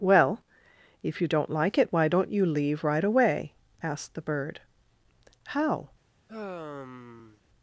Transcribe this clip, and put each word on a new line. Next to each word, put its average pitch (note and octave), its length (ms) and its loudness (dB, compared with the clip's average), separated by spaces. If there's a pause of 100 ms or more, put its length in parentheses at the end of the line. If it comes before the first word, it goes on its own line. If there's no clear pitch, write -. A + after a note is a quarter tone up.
"Well, F#3 400 6 (640)
if D#3+ 180 -4
you E3+ 60 2
don't D3+ 240 0
like D#3+ 260 0
it, C4 140 4
why D#3+ 160 2
don't F3 240 2
you G3+ 140 2
leave D3 400 -2
right D3+ 180 0
away?" G3+ 500 2 (300)
asked D3+ 320 -8
the D#3+ 60 -8
bird. D3 400 -6 (880)
"How?" C4+ 420 -2 (1700)